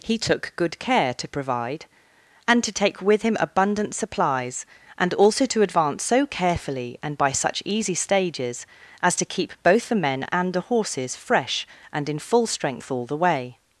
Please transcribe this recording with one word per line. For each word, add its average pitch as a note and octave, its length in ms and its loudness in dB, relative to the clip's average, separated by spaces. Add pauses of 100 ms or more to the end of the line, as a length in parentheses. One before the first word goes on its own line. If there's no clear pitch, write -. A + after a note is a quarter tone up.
He A3+ 140 -2
took - 380 -2
good E3+ 240 -2
care F3+ 340 2
to - 140 -10
provide C3 580 -4 (640)
and A#3 160 4
to A3 80 -4
take G3+ 300 0
with G#3 200 4
him A3+ 180 0
abundant G3+ 560 0
supplies, C3+ 720 -2 (320)
and F3 160 0
also G#3+ 320 6
to A3+ 160 0
advance E3+ 420 2
so C4+ 240 2
carefully C#3+ 760 -2
and D3 160 -6
by C#3 140 2
such - 340 -2
easy G3+ 300 -2
stages D#3 720 -2 (360)
as F3 140 4
to F3+ 100 -2
keep - 280 -6 (100)
both F#3+ 260 4
the A#3+ 60 0
men C#3 360 0
and F3+ 220 0
the F3+ 80 0
horses F3+ 540 -2
fresh - 500 -2 (280)
and D3+ 160 -4
in D3+ 100 -4
full A#3 260 2
strength - 460 -4
all B2 140 -4
the C3+ 100 -4
way. D3 460 0 (200)